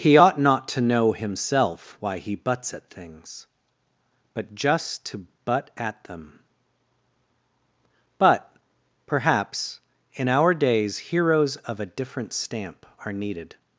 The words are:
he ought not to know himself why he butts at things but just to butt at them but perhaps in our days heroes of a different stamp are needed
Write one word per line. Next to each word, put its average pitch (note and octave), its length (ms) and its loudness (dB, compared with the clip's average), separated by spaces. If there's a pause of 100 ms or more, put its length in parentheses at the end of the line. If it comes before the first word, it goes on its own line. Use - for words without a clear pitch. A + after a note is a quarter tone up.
he D3+ 160 8
ought F3 220 8
not C#3 300 4
to - 120 -4
know A#2 300 4
himself G2+ 880 -4
why G2 180 -6
he F#2+ 160 -8
butts B2 400 -6
at - 160 -16
things - 560 -18 (880)
but G#2 220 -10
just C#3+ 500 -2
to F#2+ 220 -12 (180)
butt B2+ 320 -2
at A2 280 -8
them D#2+ 340 -16 (1800)
but E3 300 4 (580)
perhaps B2+ 760 -2 (340)
in B2+ 160 -2
our D#3 240 4
days A2+ 580 0
heroes D#3+ 460 2 (100)
of G#2+ 140 -8
a F#2+ 100 -8
different B2+ 400 -8
stamp - 540 -10 (180)
are G#2+ 80 -6
needed G2 440 -8 (240)